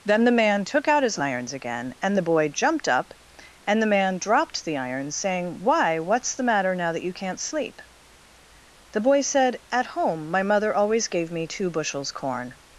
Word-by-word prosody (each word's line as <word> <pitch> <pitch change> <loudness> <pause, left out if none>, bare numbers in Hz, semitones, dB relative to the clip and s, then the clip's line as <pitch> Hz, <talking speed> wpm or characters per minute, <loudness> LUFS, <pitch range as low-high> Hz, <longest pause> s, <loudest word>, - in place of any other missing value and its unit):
Then 210 +2 +4
the 245 - +6
man 210 -4 +4
took 300 - 0
out 295 -2 +5
his 235 -5 0
irons 125 -3 -3
again, 125 -1 -7
and 195 +1 +1
the 190 - +2
boy 160 -2 +2
jumped 295 - 0
up, - - +1 0.5
and 205 +2 +3
the 220 - +3
man 195 -3 +2
dropped 230 - +1
the 160 -3 -3
irons, 135 +3 -5
saying, 180 -3 -3
"Why, 275 - +3
what's 210 +10 0
the - - -6
matter 200 -7 +2
now 170 -2 -1
that 165 - -6
you 180 - -5
can't 185 -1 -7
sleep?" 310 -1 -5 1.1
The 215 - 0
boy 275 +4 +5
said, 260 -2 +2
"At 250 +1 +1
home 165 - -3
my 190 +1 +2
mother 210 +2 +2
always 215 +2 +2
gave 170 -4 -3
me 165 -1 -4
two 180 +3 -4
bushels 145 -4 -4
corn." 125 -2 -6
190 Hz, 195 wpm, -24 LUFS, 160-230 Hz, 1.1 s, the